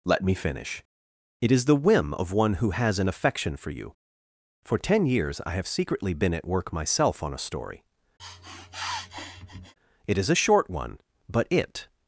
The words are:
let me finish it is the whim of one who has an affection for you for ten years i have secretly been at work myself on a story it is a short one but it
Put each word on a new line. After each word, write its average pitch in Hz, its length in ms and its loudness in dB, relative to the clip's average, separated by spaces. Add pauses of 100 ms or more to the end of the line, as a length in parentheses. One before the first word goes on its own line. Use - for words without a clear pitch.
let 87 200 2
me 95 100 4
finish - 500 -4 (580)
it 117 100 2
is 127 140 4
the 147 100 8
whim 143 380 4
of 90 180 -4
one 107 320 2
who 107 80 2
has 101 300 0
an 95 80 2
affection 90 500 -2
for - 140 -8
you 55 260 -10 (680)
for - 160 0
ten 202 280 4
years 92 400 2
i 78 60 -4
have 90 140 -2
secretly - 480 -2
been 85 200 2
at 82 120 -4
work 90 280 -2
myself 85 500 0
on 71 100 -6
a 65 40 -10
story - 480 -10 (2250)
it 95 100 2
is 95 100 0
a 175 140 2
short 208 260 4
one 62 300 -8 (300)
but 113 240 2
it - 340 -2 (220)